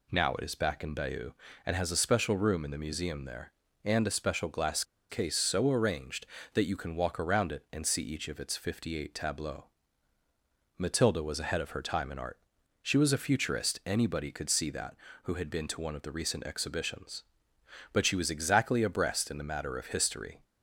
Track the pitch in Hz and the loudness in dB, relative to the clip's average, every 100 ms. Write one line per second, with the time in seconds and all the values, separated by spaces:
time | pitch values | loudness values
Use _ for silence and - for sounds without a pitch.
0 | _ 87 73 - - - 80 76 78 76 | _ 2 2 0 -6 0 -2 0 -6 -4
1 | 69 65 60 - - - - 90 87 85 | -4 -4 -8 -12 -20 -8 -4 -2 0 0
2 | - 117 - 98 107 87 73 73 78 78 | 4 4 4 4 4 2 -2 -4 -4 -2
3 | 87 73 67 62 - _ _ _ 104 110 | -2 -4 -8 -10 -14 _ _ _ 2 2
4 | 104 - 98 - 82 76 78 - - _ | 4 2 0 0 -2 0 0 0 -4 _
5 | _ - 85 - - 92 135 127 110 76 | _ -2 0 0 2 4 4 4 2 0
6 | 65 - - - - - 92 95 85 82 | -6 -10 -10 -16 -2 0 2 0 -2 0
7 | 87 - 82 104 92 73 _ 78 78 - | 0 0 2 2 2 -4 _ -4 -2 0
8 | 67 78 - 73 69 - - - 82 80 | -2 -6 -6 -8 -6 -4 -4 -6 -6 -4
9 | 73 - 78 73 76 67 - _ _ _ | -6 -4 -4 -4 -6 -6 -14 _ _ _
10 | _ _ _ _ _ _ _ - 90 - | _ _ _ _ _ _ _ -4 -2 6
11 | 120 85 76 76 78 87 76 - 76 85 | 4 4 -2 -4 -2 -2 -2 -6 -2 -2
12 | 69 67 64 - _ _ _ _ - 139 | -2 -6 -8 -10 _ _ _ _ 2 6
13 | 147 131 - 131 - 64 - - - 107 | 6 4 2 0 2 0 -2 -4 0 2
14 | 113 82 71 - 82 - 78 69 65 - | 4 2 -4 -6 0 0 0 -4 -8 -12
15 | - - - 87 80 82 76 - 80 73 | -20 -10 -4 -2 -2 -2 -4 -4 -4 -6
16 | 76 78 80 - - - - 80 - - | -6 -4 -4 -4 -6 -6 -4 -2 -4 -6
17 | - - _ _ _ _ _ - - 107 | -12 -14 _ _ _ _ _ -20 0 2
18 | - 95 82 - 80 104 - 123 107 92 | 4 2 0 0 6 6 6 2 2 2
19 | 82 - - 73 73 76 71 64 - - | 2 2 -4 -6 -4 -4 -2 -6 -4 0
20 | - - 50 - _ _ | 0 -2 -10 -12 _ _